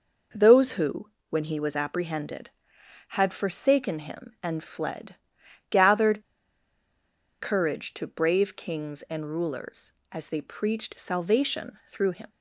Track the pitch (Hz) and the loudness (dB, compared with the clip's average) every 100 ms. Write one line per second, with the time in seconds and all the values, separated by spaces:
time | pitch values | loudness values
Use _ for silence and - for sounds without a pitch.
0 | _ _ _ 208 214 254 262 - 151 - | _ _ _ 6 10 10 8 0 -2 -2
1 | - _ _ 156 156 151 151 147 147 180 | -12 _ _ -4 -2 -4 -2 -2 -2 -4
2 | 165 156 - - - _ _ _ - - | -4 -6 -6 -10 -14 _ _ _ -20 -20
3 | _ - 190 - 190 - - 277 240 156 | _ 0 0 0 -2 2 4 4 2 -6
4 | 151 - - _ 175 160 - - 151 - | -8 -14 -16 _ -6 -6 -8 -6 -6 -6
5 | - - _ _ - - _ 196 190 208 | -14 -20 _ _ -20 -20 _ 4 6 6
6 | 220 214 _ _ _ _ _ _ _ _ | 2 0 _ _ _ _ _ _ _ _
7 | _ _ _ _ - 196 160 143 - - | _ _ _ _ -4 -2 0 -4 -10 -10
8 | 160 - 165 180 196 - - 160 151 143 | -10 -2 2 2 0 -4 -8 -6 -4 -6
9 | - 160 151 160 170 131 - - - _ | -6 -8 -6 -4 -4 -4 -10 -10 -10 _
10 | _ 175 - 156 - - 214 220 - - | _ -8 -4 -6 -8 -4 -4 -2 -6 -6
11 | - 180 170 233 277 - - - _ - | -4 -4 2 2 2 -4 -8 -16 _ -2
12 | 196 175 - _ | -2 -2 -16 _